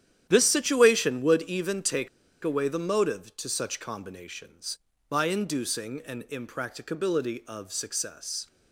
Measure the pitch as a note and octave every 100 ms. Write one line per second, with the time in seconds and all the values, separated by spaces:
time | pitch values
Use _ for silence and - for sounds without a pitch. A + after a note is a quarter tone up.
0 | _ _ _ G#3 B3+ D4 - C4+ A#3 A3+
1 | D#3 B2+ C#3 D#3+ E3 F#3 F3 G3 F#3 C#3+
2 | B2 _ _ _ E3 C#3+ C#3 E3 F3 G#3+
3 | F3+ G2+ F#2 - C3 - A#2 - - G#2
4 | F#2+ F#2 F2 - - - - - _ _
5 | _ C#3+ D#3+ G3 G3+ C#3+ A2+ - A2 C#3
6 | - B2 - C3+ A#2+ - B2 - - E3
7 | F#3+ E3 B2 A#2 - A2 G2 - A2+ -
8 | G#2+ D#2 - - - _ _